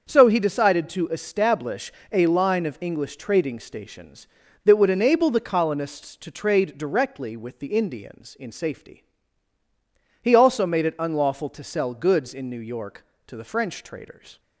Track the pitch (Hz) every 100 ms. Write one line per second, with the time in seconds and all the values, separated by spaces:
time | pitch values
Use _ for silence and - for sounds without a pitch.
0 | - 294 240 220 196 - 214 175 156 190
1 | 165 165 - - 220 208 120 101 - -
2 | - 202 170 175 190 180 160 139 175 160
3 | 139 - - 202 139 117 - 107 101 -
4 | 82 69 - _ _ _ 202 208 196 185
5 | 233 330 330 226 - 180 160 147 143 -
6 | - - - - 214 202 180 139 147 185
7 | 269 - 120 113 117 - 143 208 208 120
8 | - - - - 127 - 160 131 - -
9 | _ _ _ _ _ _ _ _ _ _
10 | _ _ 240 240 254 247 180 170 160 156
11 | 165 156 143 135 143 - 135 165 127 120
12 | 170 180 123 135 131 120 113 120 101 -
13 | _ _ - 113 117 226 214 - - 117
14 | - - - - _ _